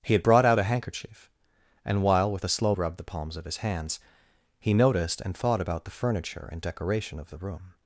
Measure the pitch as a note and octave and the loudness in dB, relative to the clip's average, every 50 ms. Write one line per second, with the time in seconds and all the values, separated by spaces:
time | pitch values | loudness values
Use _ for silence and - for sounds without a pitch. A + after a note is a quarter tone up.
0 | - - A2 G2 - A2+ A2+ A#2+ B2+ A#2+ A#2 G#2+ F#2+ G2 A#2+ B2 - G2 - - | 2 2 2 4 6 6 6 8 8 6 4 4 2 0 -2 -2 -4 -8 -12 -12
1 | - - - - - _ _ _ _ _ _ _ _ _ _ _ _ - G2+ G2+ | -14 -14 -20 -20 -20 _ _ _ _ _ _ _ _ _ _ _ _ -2 0 2
2 | F#2+ G2 F#2+ F#2 F#2+ G#2 G2+ F#2 - F2+ - - A2+ G#2 G2+ F#2 F2 E2 E2+ - | 4 4 6 4 4 2 0 -4 -4 -4 -2 0 2 0 2 2 0 -4 -4 -8
3 | E2 - - D#2+ D2+ D#2 E2 F2 D#2+ D#2+ - - - A2 F#2+ E2 D#2 D#2 - - | -12 -10 -8 -8 -6 -6 -8 -10 -10 -10 -10 -6 -4 -4 -4 -4 -6 -8 -10 -10
4 | _ _ _ _ _ _ _ _ _ _ _ _ - A2 G#2 G#2+ B2 C3+ A#2 F2+ | _ _ _ _ _ _ _ _ _ _ _ _ 0 2 4 6 6 4 4 2
5 | E2 D#2 - - - F#2+ F2+ - - A#2+ A#2 G2 F2 - E2 D#2+ _ - - - | -2 -2 -6 -6 -8 -8 -8 -2 -2 0 0 0 -2 -4 -4 -6 _ -12 -8 -4
6 | - B2 A2 F#2 E2+ - - - - - D#2 E2 - E2+ - - E2+ F2+ G#2 A2 | -2 -2 -2 -2 -4 -8 -12 -12 -12 -12 -12 -8 -8 -8 -8 -6 -4 -2 -2 -2
7 | - - - D2+ D2+ - - D#2 F2+ G2 G2 - F#2+ F2+ _ _ _ | -4 -6 -12 -12 -12 -12 -14 -10 -8 -8 -8 -10 -12 -18 _ _ _